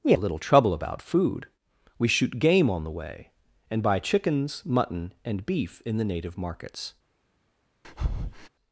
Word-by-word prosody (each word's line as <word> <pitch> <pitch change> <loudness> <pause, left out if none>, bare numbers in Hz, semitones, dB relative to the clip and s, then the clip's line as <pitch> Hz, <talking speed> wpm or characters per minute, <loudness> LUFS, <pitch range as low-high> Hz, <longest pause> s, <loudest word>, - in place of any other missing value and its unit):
We - - +7
little - - -3
trouble - - +6
about - - -6
food. - - 0 0.5
We 120 - +3
shoot 120 +2 +2
game 170 - +6
on 85 -4 -4
the 80 +1 -8
way, 85 0 -12 0.4
and 110 0 -2
buy 100 -4 +3
chickens, 150 - -1
mutton, 95 -8 -1
and 100 -4 -5
beef 185 - -4
in 110 -1 -3
the 110 - 0
native 90 -3 -5
markets. 90 -3 -8
110 Hz, 145 wpm, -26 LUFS, 90-130 Hz, 0.5 s, We